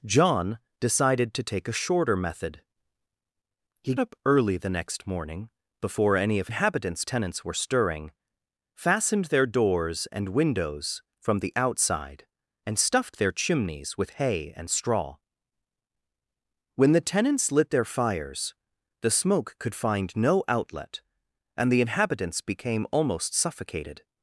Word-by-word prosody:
John 115 - +3 0.2
decided 125 -1 +3
to - - -2
take 100 -2 -5
a 115 - -2
shorter 175 - +2
method. 85 -3 -6 1.2
He 130 - -1
up 230 -3 -1
early 130 -9 +4
the 95 +2 -5
next 90 +2 -5
morning, 90 +3 -7 0.3
before 105 -2 +2
any 100 +2 +1
of 95 - -4
inhabitants 115 - -1
tenants 110 -9 -3
were - - -7
stirring, 75 0 0 0.6
fastened 205 +2 +2
their 135 -4 +3
doors 90 -9 0
and 100 -1 -5
windows 115 - -1 0.2
from 105 -2 0
the 95 -1 -5
outside, 85 - +1 0.4
and 105 0 -4
stuffed 250 - +3
their - - +1
chimneys 90 - -2
with - - -4
hay - - -2
and 85 +1 -12
straw. - - 0 1.6
When 135 +3 +6
the 170 +1 +6
tenants 225 - +2
lit 150 +1 +3
their 115 - +2
fires 100 - -3 0.5
the 115 - +1
smoke 185 - +3
could 120 -4 -6
find 100 -6 -2
no 155 - +4
outlet, 120 -2 -4 0.6
and 120 +1 +2
the 125 0 +5
inhabitants 115 - 0
became 110 +1 -4
almost 145 - 0
suffocated. - - -2
115 Hz, 135 wpm, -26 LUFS, 95-145 Hz, 1.6 s, When